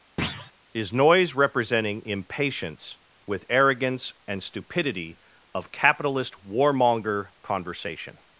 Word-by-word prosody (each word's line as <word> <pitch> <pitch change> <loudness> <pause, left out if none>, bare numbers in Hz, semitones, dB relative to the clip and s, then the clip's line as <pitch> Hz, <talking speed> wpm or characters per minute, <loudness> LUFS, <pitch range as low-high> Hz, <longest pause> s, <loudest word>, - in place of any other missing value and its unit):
"Is 110 -2 -5
noise 160 +4 +6
representing 120 -6 +1
impatience 105 - -5 0.3
with - - -5
arrogance 130 0 +3
and 100 -2 -5
stupidity 95 - -4 0.3
of - - -8
capitalist 130 -8 +2
warmonger 115 -4 +2
conversation." 90 -3 -7
120 Hz, 85 wpm, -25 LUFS, 100-135 Hz, 0.3 s, noise